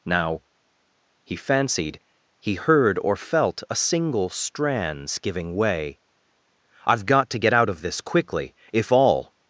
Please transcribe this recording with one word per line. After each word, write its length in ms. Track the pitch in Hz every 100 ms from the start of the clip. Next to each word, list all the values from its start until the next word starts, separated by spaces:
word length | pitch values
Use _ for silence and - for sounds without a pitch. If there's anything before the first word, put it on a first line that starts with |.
Now, 360 | 85 87 82 80 _ _ _ _ _ _ _ _
he 120 | _
fancied, 640 | 90 - 135 135 - 78 - _ _ _ _
he 160 | -
heard 420 | 92 - 156 117 90
or 160 | 95
felt 480 | 101 - 165 107 - -
a 60 |
single 540 | 113 - 170 165 113 92
strands 920 | - - - 147 127 85 73 71 -
giving 360 | 104 90 85
way. 440 | 90 110 85 76 - _ _ _ _ _ _ _ _ -
"I've 180 | 117
got 240 | 98 135 131
to 80 | 120
get 140 | 110
out 160 | 120 113
of 120 | 82
this 200 | 85 -
quickly, 540 | - 175 175 82 67 _ _
if 200 | 113 -
all!" 400 | 127 131 71 - _